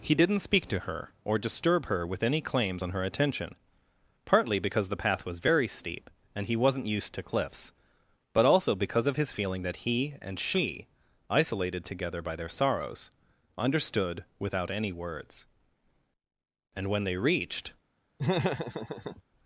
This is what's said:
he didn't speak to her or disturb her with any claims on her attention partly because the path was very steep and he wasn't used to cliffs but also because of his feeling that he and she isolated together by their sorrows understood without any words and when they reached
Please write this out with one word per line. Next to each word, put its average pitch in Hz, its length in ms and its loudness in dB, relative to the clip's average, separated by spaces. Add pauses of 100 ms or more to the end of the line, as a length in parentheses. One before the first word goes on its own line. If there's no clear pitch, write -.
he - 140 2
didn't 180 240 4
speak - 280 0
to 95 120 0
her - 320 -6 (120)
or 107 140 2
disturb 156 480 2
her 87 220 0
with 90 160 -2
any 139 180 2
claims 98 420 0
on 90 100 -2
her 92 120 0
attention 110 520 -2 (680)
partly 127 340 4
because 95 300 0
the 98 80 -2
path 98 300 0
was 87 140 -6
very 147 280 2
steep - 420 -8 (240)
and 101 140 -4
he 113 80 0
wasn't 127 300 2
used 104 280 -2
to 95 100 -8
cliffs - 500 -4 (600)
but 113 120 6
also 143 300 6
because 110 320 2
of 135 100 0
his 147 160 -2
feeling 92 300 -2
that 90 140 -2
he 131 440 -2
and 98 180 -8
she 113 480 -4 (420)
isolated 95 540 0
together 87 380 -6
by 82 160 -4
their 82 120 -6
sorrows 90 600 -2 (460)
understood 104 680 0 (160)
without 95 320 -2
any 104 200 -2
words 85 540 -10 (1300)
and 98 140 -2
when 104 140 2
they 90 140 0
reached 139 560 -2 (1700)